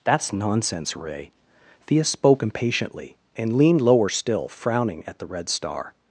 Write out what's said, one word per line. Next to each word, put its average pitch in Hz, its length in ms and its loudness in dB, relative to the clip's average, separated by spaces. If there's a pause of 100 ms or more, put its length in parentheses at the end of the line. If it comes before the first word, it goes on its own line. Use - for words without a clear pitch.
"That's 143 300 0
nonsense, 101 600 -4
Ray." 73 360 -12 (520)
Thea 156 200 0
spoke 139 380 4
impatiently 110 760 -4 (200)
and 113 180 -2
leaned 156 260 6
lower 117 280 6
still, 92 400 -4
frowning 113 640 -4
at 92 100 -14
the - 80 -12
red 85 240 -10
star. - 460 -8 (160)